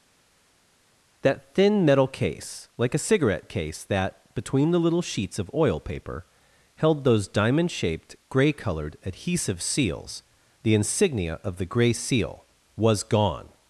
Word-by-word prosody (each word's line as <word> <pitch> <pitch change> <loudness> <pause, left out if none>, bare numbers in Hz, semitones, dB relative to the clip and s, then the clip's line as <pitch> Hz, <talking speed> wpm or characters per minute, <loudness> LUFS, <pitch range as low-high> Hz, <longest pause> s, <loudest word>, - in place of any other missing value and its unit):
That 135 0 0
thin 200 -1 +5
metal 135 -2 +6
case, - - -6
like 120 +5 0
a - - +3
cigarette 145 - +1
case, 80 0 -6
that, 95 -2 -4
between 145 +5 +1
the 175 -1 +3
little 170 +1 +2
sheets 110 - -5
of - - -5
oil - - +2
paper, - - -11 0.5
held 155 -3 +2
those 110 -7 +3
diamond 140 +12 +2
shaped, 120 - -5
gray 140 +3 +4
coloured, 80 - -7
adhesive 100 - -3
seals, - - -2 0.4
the 110 -1 +3
insignia 105 - +1
of 95 -3 -7
the 95 - -4
Gray 120 +3 +3
Seal 115 - -2 0.3
was 110 -2 +2
gone! 105 - 0
120 Hz, 140 wpm, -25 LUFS, 95-155 Hz, 0.5 s, metal